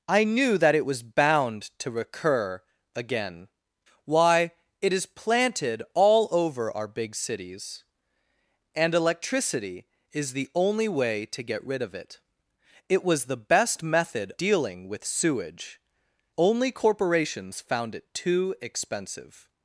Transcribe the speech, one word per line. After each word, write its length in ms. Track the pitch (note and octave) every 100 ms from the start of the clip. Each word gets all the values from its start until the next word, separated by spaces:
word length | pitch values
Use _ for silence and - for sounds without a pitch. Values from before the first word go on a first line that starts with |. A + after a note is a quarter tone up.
| -
"I 160 | G3+
knew 340 | G#3+ A3+ C4+ F#3+
that 180 | D#3
it 100 | D3+
was 180 | C3 C3
bound 680 | A#2 B2+ D3 D#3 B2+ G#2+ - _
to 120 | C3+
recur 680 | A#2 A2 - D#3+ C3 G2 F#2 _ _ _
again. 520 | C#3 A#2+ A#2+ G2 E2+ F#2+ _ _ _ _ _
Why, 460 | - D#3 E3+ E3+ E3+ _ _ _
it 120 | F#3+
is 120 | F#3+
planted 800 | - - - A#3+ B3+ - C3+ A2+ -
all 340 | E3+ G3+ A3 G#3+
over 400 | F3 E3 B2+ A2
our 160 | G#2 G#2+
big 280 | A2 A2+
cities. 680 | A2 - G#2 F2+ F#2+ - - _ _ _ _ _ _ _ _ _
And 180 | D#3 E3
electricity 920 | E3+ E3 E3+ - C4 B3+ C#3 G2 F2+ _ _ _
is 220 | D3 C#3+
the 160 | C3 C3
only 320 | F3 F#3+ G#3+ A3
way 380 | D#3 A#2+ G#2+ G#2+
to 160 | -
get 200 | A#2 A2
rid 180 | B2 C3+
of 120 | A2
it. 260 | F2+ - - _ _ _ _ _ - _
It 140 | F#3
was 220 | F3+ D#3
the 120 | A#2+ B2
best 460 | G#2+ F3 A#3 -
method 500 | D#3+ D#3+ E3 A2+ G2 -
dealing 520 | F#3 G3 A#2 F2+ F#2+
with 160 | G2+
sewage, 760 | - - E3 B2+ E2 E2 - - _ _ _ _ _ -
only 340 | F3+ A#3 B3+
corporations 920 | - A3 G#3 F#3 E3+ D#3 - F#2+ -
found 340 | - A#2+ A#2
it 180 | - _
too 400 | - F3+ F3+ F#3 F#3
expensive. 880 | A#2+ - - G#2 F#2+ - B1+ - _ _